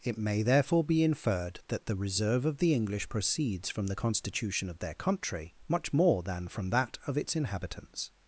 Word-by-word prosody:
It 120 -3 -3
may 105 -1 0
therefore 140 +8 +5
be 160 +1 +3
inferred 95 - 0
that - - -4
the 110 - -1
reserve 105 +6 +1
of 155 -2 0
the 165 +1 +4
English 105 -6 -1
proceeds 100 - 0
from 105 -3 -3
the 100 - -3
constitution 105 -3 -1
of 85 -1 -11
their - - -6
country 90 - -3
much 175 -1 -1
more 150 - +5
than 90 -1 -5
from 95 -3 -5
that 125 0 +1
of 140 0 -3
its 150 - 0
inhabitants. 125 - -5
110 Hz, 190 wpm, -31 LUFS, 95-145 Hz, -, therefore